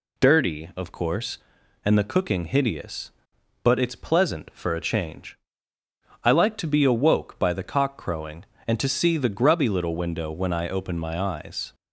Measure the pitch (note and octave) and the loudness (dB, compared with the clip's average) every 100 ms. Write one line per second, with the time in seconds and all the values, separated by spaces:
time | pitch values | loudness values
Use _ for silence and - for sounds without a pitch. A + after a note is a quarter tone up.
0 | _ _ B2+ D#3+ A2 D2+ E2 - F2+ - | _ _ 6 6 2 -4 -10 -8 -10 -4
1 | E2+ F#2 - - _ _ _ _ G#2 G#2 | -2 -2 -6 -12 _ _ _ _ 2 2
2 | G2+ F#3 F#3 F#2 E2 C3+ B2+ D2+ - - | 2 -2 0 -4 0 0 0 -4 -10 -12
3 | - _ _ _ _ _ A#2+ B2 B2 - | -14 _ _ _ _ _ 0 2 0 -6
4 | - E3 F3 E2 - - F2+ E2 - A2 | 0 2 2 -2 -10 -8 -4 -2 -2 -2
5 | E2 D#2+ - - _ _ _ _ _ _ | -2 -10 -18 -20 _ _ _ _ _ _
6 | _ - A#2+ C#3+ G#3+ A3 D#3 D3+ C3+ A#2 | _ -2 2 4 2 0 -2 2 4 4
7 | D3+ G#2+ - - F2+ F2 - C#3+ C3+ - | 4 2 -2 -2 0 0 -2 -2 -2 -4
8 | - D#2+ D#2 D#2 - _ - A2+ C3+ - | -6 -6 -6 -12 -16 _ -2 0 0 0
9 | E3+ D#3+ B2+ F#2+ C3+ E3 B2 F#2+ E2+ E2 | 0 2 0 2 2 4 2 2 0 -2
10 | F2 E2 D#2 D#2+ F#2 E2+ E2+ F#2+ F#2 E2+ | -2 -2 -4 -2 -2 -2 -2 -4 -4 -4
11 | E2 E2 G2 E2 - - - _ _ | -2 -2 -2 -4 -8 -10 -10 _ _